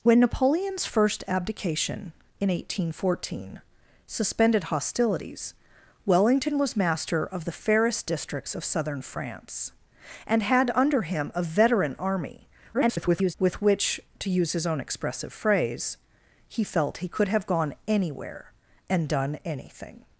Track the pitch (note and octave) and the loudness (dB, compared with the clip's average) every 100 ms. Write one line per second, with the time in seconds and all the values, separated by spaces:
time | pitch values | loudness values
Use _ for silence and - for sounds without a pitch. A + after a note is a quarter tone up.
0 | A#3 A#3 A#3+ - C4 E4 G4 F#4+ - G3 | 8 8 6 4 2 4 0 -4 -2 2
1 | G#3+ - - F#3+ F3 G#3+ F#3 D#3 - - | 2 0 -2 -2 -2 -4 -4 -2 -4 -6
2 | E3 - _ _ G3 F3 - - E3 - | -10 -16 _ _ 0 0 -2 -4 -2 0
3 | F#3 F3 - - - - _ _ _ _ | 0 0 -4 -8 -10 -16 _ _ _ _
4 | - - G#3+ - A3+ A3 D#3+ D3+ - - | -14 -4 -4 4 4 4 0 -4 -2 0
5 | A#3+ E3+ E2 - - - _ - - _ | 0 0 -6 -12 -14 -16 _ -20 -20 _
6 | - F3+ G#3+ C4 C#4+ C#4+ C#4+ G#3 F3 D#3+ | 2 4 6 4 2 0 0 2 0 0
7 | - D#3+ D#3 F#3 D#3 - - G#3+ A3+ A3 | 0 -2 -2 -4 -8 -4 2 4 2 0
8 | - D#3 - C#3+ - E3+ - - D3+ C#3+ | -4 -4 -4 -8 -6 -8 -4 -2 -2 -6
9 | - D#3+ C#3 G2+ - - - - _ _ | -8 -8 -8 -10 -12 -12 -12 -14 _ _
10 | - - - A3+ G3+ B3+ B3+ - C#4 C#4+ | -20 -18 0 0 4 2 4 2 2 2
11 | D#3+ E3+ D3 F3 E3+ E3 A#3 A3+ D3+ - | 0 -2 -2 -4 0 4 4 4 0 -2
12 | F#3+ F#3+ C#3+ - - - - A#3 A#3 D#3 | -4 -2 -4 -10 -20 -20 -6 0 0 2
13 | - E3+ F#3+ - F#3 - G#3 G3+ - - | 0 2 0 2 0 2 2 2 0 -4
14 | _ _ G3+ F3+ E3+ E3+ E3 D#3 - - | _ _ -2 0 0 0 -2 -4 -4 -6
15 | C#3+ - - - G#3+ G3 A#2 B2 - - | -6 -6 -10 -4 2 2 2 -4 -8 -10
16 | _ _ _ _ _ - G#3 F3 C#3+ - | _ _ _ _ _ -4 0 0 0 -2
17 | F3 - G3 G#3 - E3+ D3+ - - G#3+ | -8 -2 0 0 0 0 0 -4 0 0
18 | F3 C3+ - - - _ _ _ _ F3+ | 0 -4 -10 -12 -18 _ _ _ _ 0
19 | D#3 D3 C#3 D3+ E3+ C#3 - - - - | 2 0 -2 -4 -6 -6 -10 -14 -16 -16
20 | - | -20